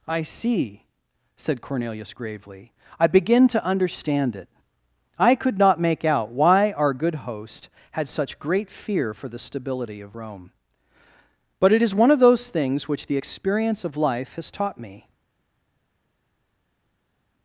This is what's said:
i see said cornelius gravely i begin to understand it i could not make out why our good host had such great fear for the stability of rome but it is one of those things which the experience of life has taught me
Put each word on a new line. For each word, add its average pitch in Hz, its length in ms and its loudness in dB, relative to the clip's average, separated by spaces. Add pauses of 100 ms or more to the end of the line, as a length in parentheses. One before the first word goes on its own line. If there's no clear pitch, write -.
i 160 160 -2
see 160 600 -4 (540)
said 139 240 -4
cornelius 117 520 -8
gravely 104 600 -12 (260)
i 170 80 6
begin 214 420 6
to 220 140 0
understand 151 720 -2
it 92 140 -14 (720)
i 220 160 6
could 254 220 -4
not 190 220 4
make 165 240 0
out 131 260 0
why 180 420 4
our 147 220 0
good 156 220 -4
host 110 540 -12 (220)
had 151 180 -6
such - 300 -6
great 190 320 -2
fear 143 420 -4
for 131 160 -12
the 120 100 -10
stability 127 600 -8
of 101 160 -16
rome 104 360 -14 (1080)
but 190 140 6
it 226 100 4
is 208 100 0
one 226 180 6
of 285 100 4
those 247 280 6
things 143 380 -2
which 147 200 -4
the 143 100 -2
experience 208 680 -2
of 147 140 -6
life 131 380 -2
has - 160 -10
taught 202 280 -6
me 104 280 -16 (2500)